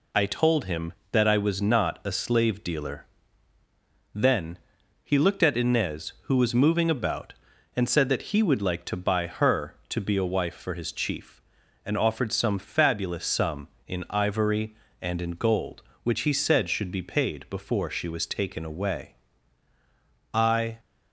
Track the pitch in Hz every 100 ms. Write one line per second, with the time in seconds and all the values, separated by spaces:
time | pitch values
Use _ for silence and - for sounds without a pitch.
0 | _ 104 104 - 160 165 92 85 82 -
1 | _ 113 107 107 104 95 101 117 85 -
2 | - - - 117 113 98 - 78 73 71
3 | - _ _ _ _ _ _ _ _ _
4 | _ 107 123 113 82 85 _ _ _ _
5 | _ 139 175 190 156 123 123 120 90 76
6 | - - - 131 120 117 147 165 165 139
7 | 90 73 - - _ _ _ - 120 -
8 | 131 127 - 208 208 123 98 85 - 92
9 | 92 90 85 - 139 90 73 - _ -
10 | 101 98 92 95 90 - - 85 82 -
11 | - 90 - - _ _ _ _ 101 104
12 | 110 - 117 - 113 98 - - 147 110
13 | 92 85 - - 90 73 71 _ - 90
14 | 85 104 104 104 107 107 110 - _ _
15 | 90 87 87 85 113 104 71 - _ _
16 | - 113 151 139 - 143 87 - 92 92
17 | - 151 120 73 - 95 - 110 85 -
18 | 87 82 - - 98 - 80 80 101 78
19 | - _ _ _ _ _ _ _ _ _
20 | _ _ _ 113 113 113 113 113 _ _
21 | _